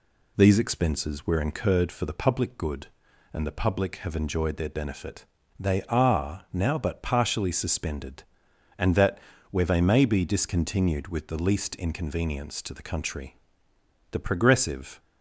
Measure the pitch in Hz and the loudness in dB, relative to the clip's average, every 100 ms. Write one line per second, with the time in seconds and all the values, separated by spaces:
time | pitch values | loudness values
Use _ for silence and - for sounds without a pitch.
0 | _ _ _ - 101 101 117 - 82 76 | _ _ _ 6 8 8 2 0 0 0
1 | 78 73 - 82 76 - 107 92 87 - | -4 -4 0 0 0 -2 2 2 2 -2
2 | 80 - 135 127 123 - 78 69 - _ | -6 0 -2 0 -4 -4 -6 -6 -12 _
3 | _ _ _ 78 76 - 113 92 95 - | _ _ _ -6 -4 0 -2 0 -4 -4
4 | 87 78 76 82 80 73 76 78 73 - | -6 -4 -2 -2 -2 -2 -6 -4 -8 -8
5 | - - - _ _ - 95 95 - 120 | -12 -14 -20 _ _ -6 -2 -2 0 2
6 | 131 92 71 85 - 92 104 151 98 - | 2 2 -2 -12 -8 -2 0 0 -4 -6
7 | - 123 117 113 95 85 87 - 82 73 | -2 0 0 -2 -2 -2 -4 -4 -4 -6
8 | 65 65 - _ _ _ _ - 95 90 | -8 -14 -20 _ _ _ _ -2 2 4
9 | 98 - - - _ 95 87 87 90 123 | 4 2 -20 -20 _ 0 2 4 4 4
10 | 131 104 85 101 - 90 80 98 92 73 | 4 2 2 -2 0 -2 0 2 2 0
11 | - 82 - 80 90 101 - - 82 - | -4 -8 -6 -2 0 0 -2 -6 -6 -4
12 | 80 82 82 71 71 - - - - 80 | -4 -2 -2 -4 -8 -10 -10 -14 -6 -6
13 | 71 73 67 _ _ _ _ _ _ _ | -6 -8 -12 _ _ _ _ _ _ _
14 | _ - - 87 120 127 - 67 67 - | _ -8 -4 2 4 4 2 -4 -10 -20
15 | _ _ | _ _